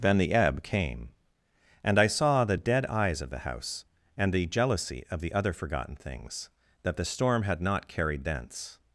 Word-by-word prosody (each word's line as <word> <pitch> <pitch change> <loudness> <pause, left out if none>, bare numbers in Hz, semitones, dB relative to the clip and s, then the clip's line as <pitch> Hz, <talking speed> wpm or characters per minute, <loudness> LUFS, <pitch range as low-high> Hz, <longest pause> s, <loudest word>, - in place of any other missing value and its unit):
Then 100 0 +5
the 95 0 +3
ebb 115 - +4
came, 60 - -3 0.7
and 105 0 +5
I 105 - +9
saw 130 +3 +4
the 100 -3 +2
dead 125 +7 +2
eyes 100 -8 0
of 70 -3 -9
the - - -8
house 65 +2 -6 0.3
and 100 -1 +1
the 90 -2 +1
jealousy 65 -5 0
of - - -5
the 85 +1 -6
other 100 -1 +1
forgotten 75 -3 -6
things 65 -3 -10 0.3
that - - -1
the 90 - -2
storm 120 +5 +1
had 90 -5 -2
not 95 +1 -1
carried 75 -5 -3
thence. 70 -7 -7
95 Hz, 190 wpm, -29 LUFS, 75-105 Hz, 0.7 s, I